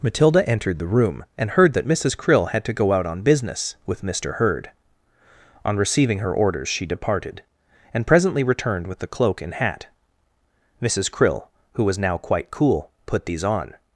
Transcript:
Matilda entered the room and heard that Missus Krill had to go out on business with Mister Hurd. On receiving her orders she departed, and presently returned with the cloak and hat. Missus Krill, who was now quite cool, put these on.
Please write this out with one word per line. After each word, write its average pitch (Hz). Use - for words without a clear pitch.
Matilda 156
entered 98
the 85
room 95
and 110
heard 180
that -
Missus 147
Krill 117
had 110
to 117
go 104
out 95
on 85
business 123
with -
Mister 90
Hurd. 92
On 104
receiving 104
her 98
orders 85
she -
departed, 90
and 117
presently 170
returned 113
with 92
the -
cloak -
and 82
hat. -
Missus 107
Krill, 76
who 117
was 98
now 92
quite -
cool, 113
put -
these 87
on. 98